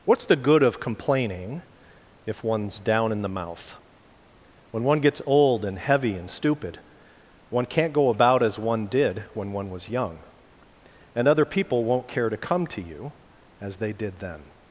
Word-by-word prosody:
What's - - +4
the - - +6
good 145 +3 +5
of 120 - +3
complaining 120 - -3 0.6
if - - -8
one's 110 -2 -2
down 110 +2 +1
in 105 -1 -3
the 100 - -4
mouth? 85 -3 -9 0.9
When 110 0 -4
one 145 +3 +3
gets 145 -1 +2
old 135 -5 +4
and 95 -2 -5
heavy 130 -1 +1
and 90 0 -9
stupid, 150 - -2 0.7
one 125 +1 0
can't 160 +5 0
go 145 -3 +4
about 120 +2 +5
as 110 -1 0
one 110 -1 -2
did 115 -2 0
when 100 -2 -7
one 100 -1 -6
was 90 +1 -10
young; 115 -9 -4 1.0
and 120 +3 0
other 150 0 +6
people 130 -12 -1
won't 125 +1 0
care 120 -1 -1
to 110 - -4
come 175 +6 -2
to 100 - -8
you 85 -2 -13 0.5
as 100 -1 -10
they 105 +1 -4
did 100 -3 -8
then." 85 -6 -12
115 Hz, 175 wpm, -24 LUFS, 100-135 Hz, 1.0 s, the